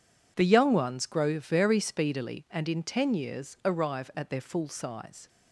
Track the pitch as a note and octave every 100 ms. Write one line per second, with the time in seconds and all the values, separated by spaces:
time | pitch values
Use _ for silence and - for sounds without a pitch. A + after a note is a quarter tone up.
0 | _ _ _ - F3+ A3 C#4 G#3 B2 B2+
1 | - E3 D3+ D#3 - E3 G#3 A3 - -
2 | D3+ C#3 A#2 A#2+ - E3 D#3 E3 E3 A#3+
3 | C#4 G3+ A#2+ A#2+ C#3+ - F#3+ E3+ D#3 C3
4 | C3 - D3 C3+ - E3+ D3+ - C3+ A2+
5 | - - - _ _